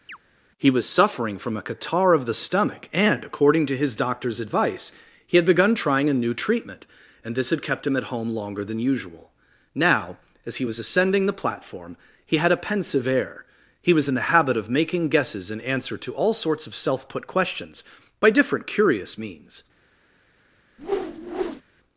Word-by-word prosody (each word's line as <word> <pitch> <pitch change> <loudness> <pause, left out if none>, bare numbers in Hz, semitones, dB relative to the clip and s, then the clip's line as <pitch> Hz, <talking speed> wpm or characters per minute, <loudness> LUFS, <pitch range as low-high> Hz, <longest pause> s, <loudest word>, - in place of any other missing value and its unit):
He 140 - +4
was 125 -3 +3
suffering 125 - +3
from 115 +1 -6
a 105 - -8
catarrh 175 - +1
of 135 -6 0
the 115 - -2
stomach, 200 - +2
and, 210 +5 +2
according 150 +2 +2
to 135 -1 -3
his 135 -4 -2
doctor's 125 -2 -3
advice, 115 - -2 0.3
he - - +1
had 175 -1 +5
begun 185 +4 +5
trying 145 -7 +1
a 145 - +1
new 120 -2 -1
treatment, 225 - -3 0.4
and 115 +1 -8
this 130 -2 +3
had 165 -3 -1
kept 135 -1 -4
him 135 -2 0
at 130 - -2
home 115 -2 -6
longer 100 -2 -6
than 110 +2 -7
usual. 115 -10 -4 0.4
Now, - - +1 0.3
as - - -2
he 130 - -3
was 115 -2 0
ascending 190 - +5
the 200 - 0
platform, 195 - -8 0.3
he 160 - 0
had 170 +3 +2
a 175 - +4
pensive 170 - -1
air. 130 0 -2 0.4
He 175 - +4
was 150 -4 +3
in 135 - 0
the - - -2
habit 160 -8 +3
of 110 0 -5
making 160 +4 -1
guesses 115 - 0
in 110 +1 -8
answer 130 +1 -3
to - - -8
all 210 +5 0
sorts 155 -8 -1
of - - -12
self 135 0 0
put - - -9
questions 185 -1 -3 0.4
by 215 - +7
different 285 +4 +1
curious - - +1
means. - - -11
135 Hz, 180 wpm, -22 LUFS, 120-175 Hz, 0.4 s, by